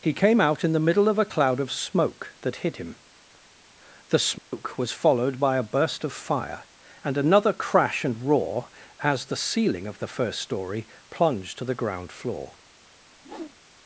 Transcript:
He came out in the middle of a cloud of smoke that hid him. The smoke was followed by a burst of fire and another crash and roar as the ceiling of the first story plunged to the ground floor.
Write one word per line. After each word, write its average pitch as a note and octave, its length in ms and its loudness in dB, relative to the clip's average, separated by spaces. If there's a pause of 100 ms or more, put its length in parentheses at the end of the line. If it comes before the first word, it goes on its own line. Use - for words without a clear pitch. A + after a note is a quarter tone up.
He D#3 120 0
came A3 280 6
out D3+ 220 2
in E3 80 2
the D#3+ 80 2
middle E3+ 280 4
of G#3 120 2
a G3+ 100 0
cloud C3 320 2
of C3+ 140 -4
smoke - 680 -2
that - 200 -4
hid E3+ 140 -2
him. - 220 -12 (1120)
The D3+ 120 2
smoke - 580 -8
was B2 140 -4
followed C3 480 2
by C3+ 160 2
a A#2+ 120 -2
burst D3 360 -2
of C#3 80 -6
fire - 560 -6 (340)
and C#3 140 -2
another F#3+ 360 4
crash - 520 2
and A#2 160 -2
roar A#2+ 480 0 (300)
as C#3+ 260 0
the - 120 -6
ceiling A#2 500 -2
of G#2 100 -10
the A2+ 100 -6
first A2 320 -4
story G2+ 480 -6 (220)
plunged A#2+ 500 0
to B2+ 80 -8
the B2 100 -2
ground F#2 360 -4
floor. D2+ 440 -8 (1300)